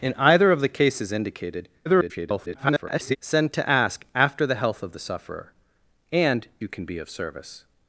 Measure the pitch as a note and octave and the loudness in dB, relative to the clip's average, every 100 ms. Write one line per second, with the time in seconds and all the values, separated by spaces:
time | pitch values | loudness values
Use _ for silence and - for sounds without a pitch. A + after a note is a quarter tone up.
0 | C3+ B2 C#3 F3 G3 D#3+ C3+ - C#3+ - | -4 4 6 8 6 4 0 2 2 2
1 | G2 G#2+ G2+ - F2 F2 F2 _ D#3+ F#3 | -4 -2 -4 -6 -8 -8 -12 _ 2 2
2 | F2 - E2+ G#2 - - C#3 - - D3 | 2 -6 -4 -4 -6 -2 0 0 -2 -6
3 | - - - D#3+ D#3 - - C3+ A2+ - | -4 -6 0 0 2 -2 0 2 2 -4
4 | - B2+ C#3+ - C#3+ A#2 A#2+ G#2+ F#2 - | -8 0 0 2 -2 0 -2 -2 -10 -12
5 | - F2+ - E2 E2+ _ _ _ _ _ | -10 -10 -8 -14 -14 _ _ _ _ _
6 | _ E3 D#3+ A#2+ - _ G#2 - E2+ E2+ | _ 0 2 0 -4 _ -10 -8 -8 -8
7 | D#2 - E2+ C#2+ - - _ _ | -10 -8 -8 -10 -16 -20 _ _